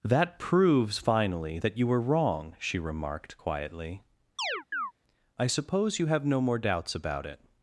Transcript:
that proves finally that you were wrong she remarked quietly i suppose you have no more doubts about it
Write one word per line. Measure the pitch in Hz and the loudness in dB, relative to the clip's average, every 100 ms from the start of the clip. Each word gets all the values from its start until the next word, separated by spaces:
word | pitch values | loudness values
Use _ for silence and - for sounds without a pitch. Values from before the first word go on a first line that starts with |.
that | 104 127 175 - | 4 2 2 -2
proves | - 175 190 139 110 104 | 2 4 6 6 4 0
finally | - 113 104 87 78 | 2 2 2 0 -4
that | 82 110 107 | -2 -2 0
you | 120 | 2
were | 123 | 2
wrong | 117 160 143 78 78 - | 2 2 2 0 -6 -8
she | - 92 | -6 -4
remarked | 80 78 73 73 - - | -4 -4 -4 -6 -10 -8
quietly | 85 76 73 82 82 95 _ _ _ - 932 508 - 1077 1077 _ _ _ _ - | -4 -4 -6 -8 -10 -12 _ _ _ -10 -6 -6 -6 -8 -8 _ _ _ _ -4
i | 123 | -2
suppose | - 143 190 214 - | -2 -2 -2 0 -2
you | 160 | 0
have | 156 | 0
no | 143 131 | 2 2
more | 127 117 | 2 0
doubts | 107 87 - | 0 -2 -2
about | 85 78 71 73 | -6 -4 -6 -8
it | 67 _ _ | -14 _ _